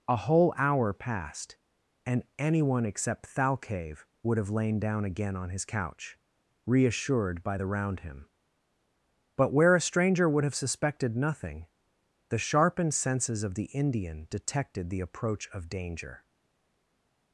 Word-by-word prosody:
A 125 - +4
whole 160 +8 +5
hour 135 -7 +3
passed, 100 - -7 0.5
and 125 -1 -1 0.2
anyone 140 -6 +2
except 100 - -3
Thalcave 105 - -3 0.2
would 115 0 +1
have 105 -3 -1
lain 110 0 0
down 105 0 -2
again 100 +1 -4
on 90 -1 -7
his 95 -1 -4
couch, - - -6 0.5
reassured 115 -6 +2
by 100 0 -3
the 95 -1 -4
round 100 -2 -3
him. 70 -4 -15 1.1
But 135 -1 +3
where 170 +5 +8
a 180 - +4
stranger 180 0 +4
would 150 -1 +3
have 140 -3 -2
suspected 135 -2 -1
nothing, 90 - -3 0.6
the 115 - 0
sharpened 160 - +3
senses 125 -5 0
of 100 -4 -4
the 105 - -3
Indian 105 - -3
detected 105 -4 -4
the 95 0 -4
approach 105 +3 -5
of 90 -5 -11
danger. 85 -9 -9
110 Hz, 140 wpm, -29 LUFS, 95-140 Hz, 1.1 s, where